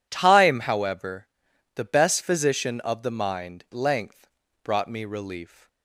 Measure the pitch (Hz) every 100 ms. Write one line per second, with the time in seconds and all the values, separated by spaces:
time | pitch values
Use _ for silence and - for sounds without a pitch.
0 | _ - 185 202 185 123 117 107 98 92
1 | 95 95 _ _ _ _ _ - 113 147
2 | 170 - - 170 147 131 131 120 113 113
3 | 123 117 101 92 87 87 _ 120 139 131
4 | 98 _ _ _ _ _ - 104 104 113
5 | 107 104 98 90 85 _ _ _